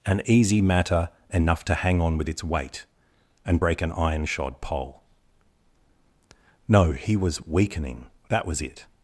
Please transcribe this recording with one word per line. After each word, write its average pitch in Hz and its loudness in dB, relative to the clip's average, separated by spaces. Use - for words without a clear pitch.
An 98 0
easy 107 4
matter 90 2
enough 82 2
to 87 0
hang 90 0
on 82 0
with 78 -4
its 78 -8
weight 80 -6
and 87 2
break 85 0
an 82 -4
iron 80 0
shod 65 -8
pole. 65 -8
No, 95 6
he 107 -2
was 92 -2
weakening, 78 -2
that 110 0
was 78 -6
it. - -12